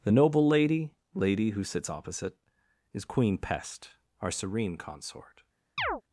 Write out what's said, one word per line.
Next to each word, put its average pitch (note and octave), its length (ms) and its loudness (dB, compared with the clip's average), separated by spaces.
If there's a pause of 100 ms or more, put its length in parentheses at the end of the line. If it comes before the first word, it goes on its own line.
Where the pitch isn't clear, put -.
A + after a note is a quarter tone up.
"The G#2 80 2
noble D3 380 6
lady D3+ 460 2 (200)
lady F#3 360 2
who G2+ 160 -4
sits - 240 -6
opposite F2+ 480 -8 (560)
is G2+ 100 -8
Queen G#2+ 340 2
Pest, - 520 -6 (320)
our F#2 100 -2
Serene G2 460 -4
Consort. - 680 -16 (680)